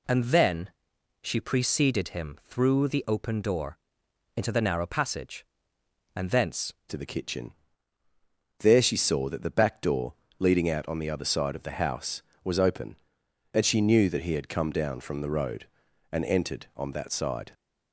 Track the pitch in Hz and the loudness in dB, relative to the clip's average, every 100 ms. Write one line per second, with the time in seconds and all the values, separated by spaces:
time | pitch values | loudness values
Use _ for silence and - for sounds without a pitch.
0 | - 127 120 165 110 82 90 _ _ _ | 2 0 4 4 4 0 -8 _ _ _
1 | _ _ - 117 - 131 123 - 143 113 | _ _ -4 -4 0 0 0 2 2 2
2 | 90 90 76 - _ 123 131 135 139 143 | -4 -6 -8 -10 _ 2 4 4 2 0
3 | - 107 - 110 104 87 71 - _ _ | 0 -2 0 -2 -2 -2 -4 -10 _ _
4 | _ _ _ - 110 113 107 85 87 - | _ _ _ -6 -2 0 0 0 -2 -2
5 | 143 78 64 - _ _ _ _ _ _ | -2 -4 -10 -16 _ _ _ _ _ _
6 | _ - 92 123 92 - - - _ 71 | _ -8 0 0 0 -4 -10 -12 _ -8
7 | 69 - 67 - 58 _ _ _ _ _ | -6 -6 -6 -8 -10 _ _ _ _ _
8 | _ _ _ _ _ _ 107 123 120 107 | _ _ _ _ _ _ 8 8 6 0
9 | - 71 67 78 82 - 110 _ 87 67 | 0 0 -2 -4 -2 2 2 _ 0 0
10 | 62 - _ _ 92 90 82 78 - 80 | -4 -10 _ _ 4 4 2 -2 -4 -6
11 | 76 73 - 80 71 69 76 69 80 64 | -4 -4 -2 -2 -2 -4 -8 -4 -2 -2
12 | - - _ _ 92 90 92 - 53 104 | -8 -10 _ _ -2 2 2 0 -12 -14
13 | _ _ _ _ _ 110 107 110 104 113 | _ _ _ _ _ 0 2 2 4 6
14 | 95 80 85 78 69 - 78 78 76 64 | 4 0 -2 -4 -2 -2 -2 -2 -4 -6
15 | - 71 73 76 67 55 - _ _ _ | -8 -6 -4 -2 -4 -8 -14 _ _ _
16 | _ 80 67 92 85 58 - - 69 69 | _ -6 0 0 0 -10 -12 -8 -6 -6
17 | - - 71 58 - _ _ _ _ | -8 -6 -4 -6 -10 _ _ _ _